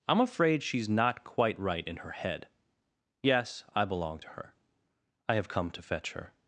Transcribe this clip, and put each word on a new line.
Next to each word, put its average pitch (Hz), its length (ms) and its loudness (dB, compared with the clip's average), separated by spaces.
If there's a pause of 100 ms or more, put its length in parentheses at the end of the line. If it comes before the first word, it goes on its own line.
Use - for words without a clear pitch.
I'm 180 120 6
afraid 165 440 2
she's 113 260 -2
not 113 340 4
quite 113 360 2
right 87 280 -2
in 85 100 -8
her 87 120 -12
head." 82 380 -6 (720)
"Yes, 127 440 0 (100)
I 104 100 4
belong 85 340 -4
to - 100 -18
her. - 260 -16 (720)
I 117 80 2
have 104 140 -2
come 87 220 -2
to - 100 -14
fetch - 320 -6
her." - 180 -12 (160)